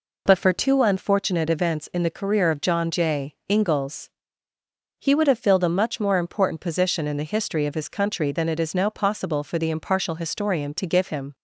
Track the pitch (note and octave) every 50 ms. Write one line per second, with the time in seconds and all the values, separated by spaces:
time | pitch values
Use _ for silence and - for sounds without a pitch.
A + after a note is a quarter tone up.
0 | _ _ _ _ _ - F#3+ - - F#3 F3+ - - C4+ C4+ C4+ B3 G#3+ F#3+ F#3+
1 | - - G3+ G3 - - F#3 E3+ D#3+ D3+ E3 D3+ F3 E3+ D#3+ D#3 - - - F3
2 | E3+ E3 _ - G3+ G3 G#3 G#3+ F#3 E3 D#3 C#3+ - F#3 E3+ E3+ E3 E3 - -
3 | E3+ D#3+ D3+ C#3+ C3+ D3 _ _ _ - G3+ G#3+ G#3 F3+ D#3 C#3+ C#3 D3 - -
4 | - _ _ _ _ _ _ _ _ _ _ _ _ _ _ _ _ _ _ _
5 | - C4+ C#4+ D4+ D#4 D4 B3 - - G#3 F#3+ F#3 F3+ E3 E3+ F3+ G#3+ A#3 - -
6 | G#3 G3+ G3 F3+ F3 - - - G3 - - D#3 - F3 D#3 - F3+ F#3 - -
7 | D3 D3 D3 C#3+ D3+ D3+ - A3 - - - D#3 D3 D3 C#3+ D#3+ D3 - - -
8 | G3+ G#3 - - D#3 C#3+ C#3+ - D#3+ E3 D#3+ D#3 E3 D#3 - F3+ F#3+ G#3 - -
9 | G#3 G3 G#3+ - - E3 E3 D3 D3 - - D#3+ D#3+ D#3+ D#3 D#3+ - - F#3+ F#3+
10 | - - D#3+ E3 E3+ - - - G3+ G#3 F#3 D#3 C#3+ C#3+ D3 - G3 E3 F3 F3+
11 | F#3 - D#3+ C#3+ C3+ C#3 C#3 _